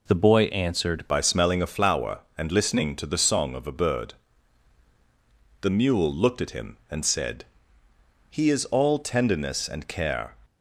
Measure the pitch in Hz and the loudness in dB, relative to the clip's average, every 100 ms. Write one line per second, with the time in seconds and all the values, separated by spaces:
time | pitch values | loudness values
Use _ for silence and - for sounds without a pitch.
0 | - 92 104 110 107 101 87 85 87 80 | 0 4 6 6 4 0 -2 -2 -4 -4
1 | - 73 - 92 87 90 87 - 101 76 | -2 0 0 2 2 2 -2 0 0 0
2 | 55 - _ - 80 95 - 120 76 71 | -4 -8 _ -8 0 0 2 -2 -2 -6
3 | 76 87 - 95 71 64 64 71 85 64 | -6 -2 0 0 -2 -6 -10 -2 0 0
4 | 57 - _ _ _ _ _ _ _ _ | -6 -16 _ _ _ _ _ _ _ _
5 | _ _ _ _ _ _ 98 101 131 113 | _ _ _ _ _ _ 0 2 4 4
6 | 78 71 120 123 85 60 53 57 _ 78 | 2 2 2 2 -8 -8 -12 -18 _ -6
7 | - - 62 57 - _ _ _ _ _ | -4 -2 -4 -8 -18 _ _ _ _ _
8 | _ _ _ - 151 139 - 127 143 147 | _ _ _ 0 2 2 0 2 2 0
9 | - 123 123 85 71 - - 78 - - | 0 0 2 0 -2 -4 -6 -8 -8 -4
10 | 78 62 55 - _ _ | -2 -2 -6 -14 _ _